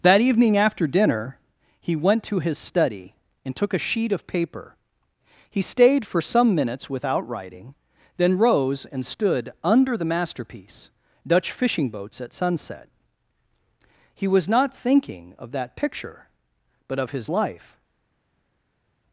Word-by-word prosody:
That 185 +3 +8
evening 235 -4 +5
after 205 -5 +2
dinner 135 - +1 0.4
he 170 - -3
went 200 +8 +2
to 200 - -2
his 160 -2 -2
study 105 - -2 0.3
and 130 - -7
took 205 0 -2
a 185 - +1
sheet 230 +3 -1
of 200 - -3
paper. 170 -2 -5 0.7
He 200 - -2
stayed 250 +6 +5
for 175 -4 -1
some 235 +3 +3
minutes 130 -3 -3
without 130 -2 -2
writing, 100 +1 -11 0.4
then 180 +1 +3
rose 140 - +2
and 130 -2 -7
stood 150 - -1
under 255 +3 +4
the 170 - -4
masterpiece 155 - -6 0.4
"Dutch 175 +2 +2
Fishing 175 - 0
Boats 105 +1 -11
at 125 -1 -10
Sunset." 180 -3 -4 1.3
He 195 - -3
was 190 -1 +2
not 255 +4 +2
thinking 170 - 0
of 120 -2 -15
that 130 -3 -6
picture, 295 - -7 0.6
but - - -5
of - - -3
his - - -6
life. - - -4
175 Hz, 140 wpm, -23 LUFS, 130-215 Hz, 1.3 s, That